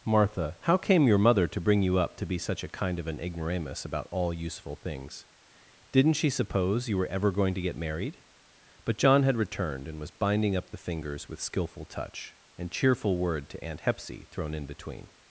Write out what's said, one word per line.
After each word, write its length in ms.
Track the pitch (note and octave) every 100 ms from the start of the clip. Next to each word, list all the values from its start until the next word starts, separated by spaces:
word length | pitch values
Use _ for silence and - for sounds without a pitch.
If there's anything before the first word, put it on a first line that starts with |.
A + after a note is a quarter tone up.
Martha, 540 | A2+ G#2+ G#2 - D#2 -
how 160 | - F#3
came 300 | - F#3 C3+
your 120 | G2+
mother 260 | A2 A2
to 160 | E2+ G2+
bring 220 | F2+ G#2
you 160 | F#2+ F#2
up 180 | F2 -
to 80 |
be 140 | E2+ F2+
such 240 | - F#2+
a 60 | E2+
kind 280 | - F#2+ E2+
of 80 |
an 140 | D#2+ D2
ignoramus 680 | F2 E2 D#2+ F2 D2 -
about 220 | D#2 D#2 -
all 240 | F#2 F2
useful 420 | E2+ E2 - -
things? 520 | D2 - C#2 C2+ - - _ _ _ - _ _
Didn't 220 | C3 C#3+
she 180 | D3+ D3+
suppose 580 | - A2 G2 F#2 A2+ A#2
you 80 | F#2+
were 140 | F#2
ever 180 | F#2+ G2+
going 240 | F#2+ F#2+
to 80 | F#2
get 140 | F2+
married?" 420 | B1+ D#2+ D#2 A2+ - _ _ _ _ _ _
But 120 | - A2+
John 240 | C#3 C#3
had 160 | C3+ A#2+
returned, 500 | G#2 - E2 C2+ C#2+
and 120 | D#2
was 100 | D#2
binding 460 | _ G2+ G#2 G#2+
up 160 | F#2 -
the 60 | -
fingers 520 | - E2 D2+ D2 -
with 100 | D2+
skillful 460 | - F#2+ E2+ -
touch, 500 | D#2 - - - - _ _ -
and 140 | F2
cheerful 480 | - C3 B2 G#2+ F2+
word 280 | F2+ D#2+ C#2+
to 120 | -
Aunt 180 | E2 D#2+
Hepsy 420 | - - - - E2+
thrown 240 | - D#2
in 100 | D#2
between. 440 | C#2+ D2 - A1+ G1+ _ _